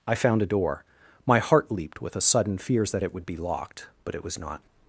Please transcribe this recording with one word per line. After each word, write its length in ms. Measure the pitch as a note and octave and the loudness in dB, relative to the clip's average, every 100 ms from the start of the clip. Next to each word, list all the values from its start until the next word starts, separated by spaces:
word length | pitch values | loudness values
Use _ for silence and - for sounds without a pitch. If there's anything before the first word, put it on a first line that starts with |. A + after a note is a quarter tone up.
| - | -2
I 80 | |
found 260 | A2+ B2+ A2 | 2 4 4
a 60 | G2+ | 2
door. 360 | G#2 E2+ C#2 _ _ - _ | 0 0 -4 _ _ -20 _
My 140 | - A#2 | 2 2
heart 320 | - D#3 - | 6 4 4
leaped 300 | G#2 D#2 - | -8 -8 -10
with 140 | E2+ | -8
a 60 | F#2+ | -2
sudden 360 | - A#2+ G#2 G2 | 2 2 2 -2
fears 340 | - A#2+ G#2 | 0 0 2
that 120 | G2 | 0
it 120 | F#2 | -2
would 120 | F#2 E2+ | -6 -8
be 120 | E2 | -6
locked, 500 | F2 D#2+ - - - _ | -4 -4 -6 -14 -20 _
but 120 | - | -10
it 100 | E2+ | -8
was 140 | - - | -8 -10
not. 220 | D#2 D#2 _ _ | -10 -10 _ _